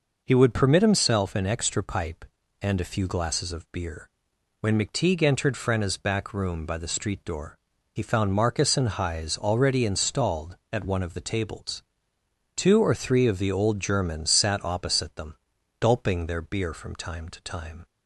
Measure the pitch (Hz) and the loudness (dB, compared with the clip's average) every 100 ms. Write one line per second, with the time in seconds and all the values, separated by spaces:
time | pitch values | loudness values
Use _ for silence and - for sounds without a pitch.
0 | _ _ - 131 131 - 131 160 220 190 | _ _ 2 6 6 6 4 6 6 4
1 | - 113 98 107 95 117 - - - 104 | 4 2 0 -2 -2 -2 -2 -4 -4 -4
2 | 82 82 - _ _ _ 98 95 85 - | -4 -8 -18 _ _ _ -2 -2 -2 -4
3 | 92 90 82 - 87 82 - 90 85 - | -2 -2 -2 -4 -6 -10 -8 -8 -8 -10
4 | - _ _ _ _ _ 110 107 104 - | -18 _ _ _ _ _ 0 0 0 0
5 | 170 180 151 131 147 123 - 113 101 - | 0 4 2 2 0 -2 -2 0 -2 -2
6 | 101 98 - 101 92 82 78 82 85 - | -2 -2 -4 -4 -4 -4 -6 -6 -6 -6
7 | 107 98 - 78 76 - _ _ _ - | -4 -6 -6 -8 -10 -18 _ _ _ -10
8 | 104 117 101 98 117 - 143 - 123 95 | -2 0 2 2 2 2 0 2 0 0
9 | 90 82 80 - 104 113 135 127 113 95 | -4 -4 -6 -4 0 2 2 2 0 0
10 | - - 117 80 82 - _ 110 98 95 | -2 0 -2 -2 -8 -18 _ -6 -2 -2
11 | 87 85 - 113 107 - - - _ _ | -2 -8 -4 -4 -4 -8 -10 -12 _ _
12 | _ _ _ _ _ - 180 214 190 123 | _ _ _ _ _ 0 4 6 4 0
13 | - 127 123 92 98 92 107 104 95 98 | 2 4 4 2 0 2 0 0 0 0
14 | 90 78 80 - 107 101 85 87 78 - | 0 -2 0 2 2 0 -4 -4 -2 -2
15 | - - 80 - _ _ _ _ 113 123 | -4 -10 -14 -16 _ _ _ _ 2 2
16 | - 87 82 85 80 101 87 78 87 82 | 2 -2 -2 -4 -4 -4 -4 -6 -12 -10
17 | - 80 82 - - 90 80 80 85 _ | -10 -10 -10 -14 -10 -10 -10 -14 -18 _